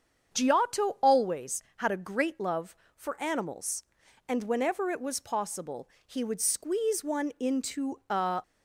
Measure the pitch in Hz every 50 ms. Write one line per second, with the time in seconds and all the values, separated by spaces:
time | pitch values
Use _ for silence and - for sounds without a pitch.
0 | _ _ _ _ _ _ _ - 254 262 277 359 466 494 - - 415 403 - -
1 | - 269 269 262 220 185 170 143 123 143 - - _ _ _ - 240 226 196 185
2 | 180 202 196 233 294 330 302 - 196 185 170 165 170 185 - _ _ _ _ _
3 | - 294 277 - 285 311 320 269 196 160 131 - - - - - _ _ _ _
4 | _ - _ _ _ - 254 247 208 202 233 240 254 311 381 - 381 359 349 -
5 | 247 277 262 - _ - 233 214 208 - - - 170 160 139 120 135 _ _ _
6 | _ _ - 262 240 220 220 214 - - - - - 302 359 453 453 440 427 359
7 | - 294 294 294 285 294 - _ 254 254 269 269 254 - - 285 277 269 277 -
8 | _ _ 208 190 185 185 180 175 - _ _ _